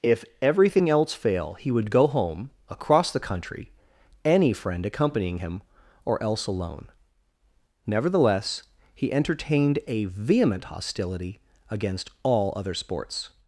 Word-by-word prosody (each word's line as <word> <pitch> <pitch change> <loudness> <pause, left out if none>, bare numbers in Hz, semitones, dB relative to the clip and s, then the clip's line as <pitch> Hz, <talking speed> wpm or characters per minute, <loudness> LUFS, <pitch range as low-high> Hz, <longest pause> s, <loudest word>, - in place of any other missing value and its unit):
If 115 0 +3 0.2
everything 185 +5 +5
else 155 +1 +4
fail 90 -2 -2
he - - -7
would 115 -4 0
go 130 +6 +7
home 115 - -3 0.2
across 155 +2 +3
the - - -2
country, 95 -9 -8 0.5
any 160 - +5
friend 90 -2 -6
accompanying 105 -7 -1
him, 90 +2 -8 0.4
or - - -1
else 110 0 -2
alone. 90 -4 -6 1.0
Nevertheless, 110 - +2 0.3
he - - -3
entertained 145 -1 +1
a 110 -4 -2
vehement 105 - +1
hostility 90 +2 -7 0.3
against 100 -4 -5
all 115 -7 +2
other 95 -3 -6
sports. - - -6
110 Hz, 125 wpm, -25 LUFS, 95-150 Hz, 1.0 s, go